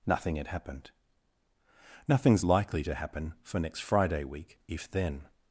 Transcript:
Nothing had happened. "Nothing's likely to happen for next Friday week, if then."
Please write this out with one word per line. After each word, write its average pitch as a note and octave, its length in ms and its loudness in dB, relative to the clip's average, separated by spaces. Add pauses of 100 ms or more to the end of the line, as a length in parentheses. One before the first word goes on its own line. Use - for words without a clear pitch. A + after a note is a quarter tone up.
Nothing E2+ 300 0
had D2 100 -6
happened. C#2 420 -10 (1200)
"Nothing's B2 380 6
likely F2+ 400 2
to D2+ 100 -4
happen D#2 480 -6
for - 180 -6
next D#2+ 200 -4
Friday F2 460 0
week, D2 420 -14
if E2 240 -8
then." D#2 360 -4 (240)